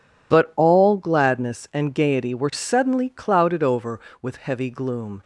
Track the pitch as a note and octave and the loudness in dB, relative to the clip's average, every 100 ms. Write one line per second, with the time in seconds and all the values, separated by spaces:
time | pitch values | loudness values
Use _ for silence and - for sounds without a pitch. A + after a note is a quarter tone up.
0 | _ _ _ D#3 - - D#3+ F3+ G3+ G3+ | _ _ _ 2 4 2 4 6 4 2
1 | E3+ D#3+ C3+ B2+ B2 A#2 - D3 D3 C3 | 0 0 2 0 -4 -6 -8 -4 -2 0
2 | D3 C3+ B2 B2 C#3+ - - A#3+ C4 B3+ | 0 0 -4 -4 -4 -6 -2 0 0 -2
3 | B3+ - - F#3+ E3+ E3+ C#3+ B2 A#2 A2+ | -4 -8 0 2 2 2 0 0 -4 -12
4 | - - B2+ - - B2+ C3 A#2+ C3 A#2+ | -16 -12 -12 -10 -8 -6 -6 -6 -6 -6
5 | G#2+ G2 | -8 -12